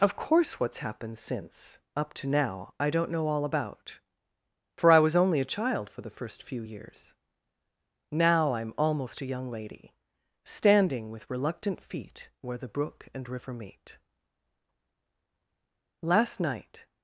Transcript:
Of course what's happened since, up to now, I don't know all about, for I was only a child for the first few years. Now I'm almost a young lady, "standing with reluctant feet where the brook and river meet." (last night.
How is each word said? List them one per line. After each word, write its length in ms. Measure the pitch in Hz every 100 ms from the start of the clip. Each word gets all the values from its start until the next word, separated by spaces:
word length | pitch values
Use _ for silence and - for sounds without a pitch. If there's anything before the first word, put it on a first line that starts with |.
Of 140 | 196
course 440 | - - 330 320 -
what's 200 | 120 -
happened 400 | 120 - 113 113
since, 580 | - 117 - - - - _
up 200 | - 151
to 120 | - 139
now, 460 | 147 123 95 98 _
I 100 | 147
don't 220 | 165 165
know 160 | 165 156
all 180 | 151
about, 540 | 147 147 110 - - - _ _ _ _ _ _ _
for 140 | - 165
I 80 | 160
was 180 | 156
only 240 | 170 190 156
a 140 | 131
child 380 | - 240 156 101
for 100 | -
the 80 | 104
first 320 | - 117 -
few 220 | - 123
years. 520 | 110 107 - - - _ _ _ _ _ _ _ _ _ _
Now 440 | 151 165 170 156
I'm 200 | 117 113 -
almost 420 | 156 151 127 -
a 80 | 131
young 220 | 127 131
lady, 440 | 113 107 - - _ _ _ _ _
"standing 680 | - - 208 208 185 131 110
with 180 | 110 -
reluctant 520 | 127 143 175 208 185
feet 480 | - 147 - - - _
where 160 | 123 123
the 160 | 123
brook 380 | 139 151 - -
and 140 | 131 120
river 240 | 123 -
meet." 460 | 120 107 _ - - _ _ _ _ _ _ _ _ _ _ _ _ _ _ _ _ _ _ _ _
(last 380 | 165 185 233 -
night. 460 | 160 117 - - - _